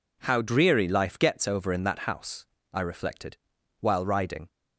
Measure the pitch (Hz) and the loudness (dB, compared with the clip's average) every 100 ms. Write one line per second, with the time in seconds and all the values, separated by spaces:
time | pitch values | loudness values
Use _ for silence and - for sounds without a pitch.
0 | _ _ - 123 110 117 180 131 90 98 | _ _ 0 0 2 4 4 4 4 2
1 | 95 - 160 - - 101 92 90 95 - | 0 2 0 2 -2 -2 -2 -2 -2 -2
2 | - 76 - - - _ _ 95 87 - | -6 -6 -10 -14 -18 _ _ -6 -6 -4
3 | 90 - - - _ _ _ _ 107 92 | -6 -6 -16 -16 _ _ _ _ 0 0
4 | 92 101 92 - 82 _ _ | 0 0 -2 -8 -14 _ _